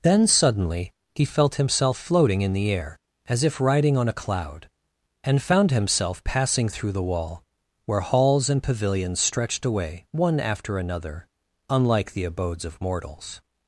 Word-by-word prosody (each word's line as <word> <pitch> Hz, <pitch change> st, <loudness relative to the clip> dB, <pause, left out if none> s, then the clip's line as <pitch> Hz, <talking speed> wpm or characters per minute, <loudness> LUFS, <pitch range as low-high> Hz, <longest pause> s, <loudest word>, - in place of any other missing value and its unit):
Then, 195 Hz, +6 st, +6 dB
suddenly, 95 Hz, -, +3 dB, 0.2 s
he 150 Hz, -, +1 dB
felt 145 Hz, 0 st, +2 dB
himself 135 Hz, -2 st, +2 dB
floating 150 Hz, -, +2 dB
in 100 Hz, -1 st, 0 dB
the 100 Hz, +2 st, -1 dB
air, 85 Hz, -4 st, -5 dB, 0.3 s
as 120 Hz, +2 st, 0 dB
if 155 Hz, -2 st, +1 dB
riding 140 Hz, +2 st, +3 dB
on 120 Hz, -1 st, +1 dB
a 110 Hz, -, 0 dB
cloud, 85 Hz, -6 st, -7 dB, 0.6 s
and 135 Hz, 0 st, +2 dB
found 195 Hz, +2 st, +4 dB
himself 100 Hz, -6 st, 0 dB
passing 130 Hz, -3 st, 0 dB
through 100 Hz, 0 st, -5 dB
the 95 Hz, -1 st, -3 dB
wall, 85 Hz, -1 st, -5 dB, 0.4 s
where 105 Hz, -2 st, -1 dB
halls 135 Hz, +6 st, +3 dB
and 140 Hz, -2 st, +1 dB
pavilions 100 Hz, -8 st, -2 dB
stretched 120 Hz, +1 st, 0 dB
away 90 Hz, -7 st, -4 dB
one 165 Hz, -1 st, +1 dB
after 105 Hz, -5 st, -4 dB
another, 85 Hz, -2 st, -8 dB, 0.4 s
unlike 120 Hz, -7 st, +1 dB
the 95 Hz, -3 st, -5 dB
abodes 85 Hz, -1 st, -6 dB
of 85 Hz, +2 st, -12 dB
mortals. 90 Hz, -2 st, -8 dB
105 Hz, 160 wpm, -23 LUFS, 90-135 Hz, 0.6 s, Then